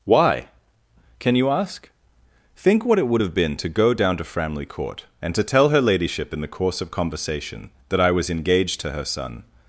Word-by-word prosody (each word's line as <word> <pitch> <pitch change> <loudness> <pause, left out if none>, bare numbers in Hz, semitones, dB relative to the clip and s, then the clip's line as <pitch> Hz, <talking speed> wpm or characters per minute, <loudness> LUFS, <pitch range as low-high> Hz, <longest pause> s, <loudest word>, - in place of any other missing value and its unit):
"Why? - - +4 0.7
Can 125 - +2
you 130 +2 +3
ask? 185 +6 -3 0.7
Think 215 +5 +3
what 225 -4 +5
it - - +1
would 115 -1 +2
have 95 -7 -1
been 80 -5 +1
to 90 - -4
go 110 +7 +3
down 95 -6 +1
to 85 - -6
Framley 75 -4 -5
Court, - - -9 0.2
and 85 -1 -4
to 105 - +1
tell 140 +2 +5
her 145 -1 +5
ladyship 90 -8 0
in 75 - -6
the 75 - -6
course 95 0 -3
of 90 - -7
conversation 80 -4 -5 0.2
that 95 - +1
I 90 0 +5
was 90 0 0
engaged 90 +2 +1
to - - -6
her - - -6
son. - - -6
90 Hz, 205 wpm, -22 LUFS, 85-125 Hz, 0.7 s, what